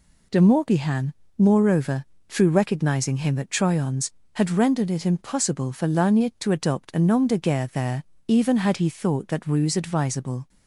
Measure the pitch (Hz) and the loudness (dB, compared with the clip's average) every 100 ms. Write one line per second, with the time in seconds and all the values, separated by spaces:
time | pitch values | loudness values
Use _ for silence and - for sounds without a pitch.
0 | _ _ _ 185 185 269 302 170 147 135 | _ _ _ 4 6 6 2 0 0 -2
1 | 135 - - - 202 214 208 175 139 135 | -4 -8 -16 2 4 4 4 2 0 -6
2 | - - _ - 180 170 208 170 151 139 | -8 -20 _ 2 2 4 0 -2 0 0
3 | 135 135 151 135 127 - 185 170 135 131 | -2 -2 -2 -2 -4 -2 0 0 -2 -4
4 | - - _ - 185 180 247 254 185 175 | -6 -12 _ -4 -2 2 2 0 -2 -2
5 | 180 175 - 269 - 147 131 127 165 160 | -2 -2 -4 -4 -4 -4 -6 -4 -2 0
6 | 185 214 240 _ 208 175 165 135 - 170 | 2 2 0 _ -4 -2 -2 -4 -4 0
7 | 170 240 262 208 165 139 127 139 127 127 | 2 2 0 0 0 -2 -2 -4 -4 -4
8 | - - - 226 247 240 196 190 170 - | -8 -16 0 0 2 0 0 0 -2 -2
9 | 190 139 - 156 147 147 151 185 170 170 | -2 -2 -4 -6 -2 0 0 -2 -4 -2
10 | 135 131 127 127 135 _ | -2 -4 -8 -10 -12 _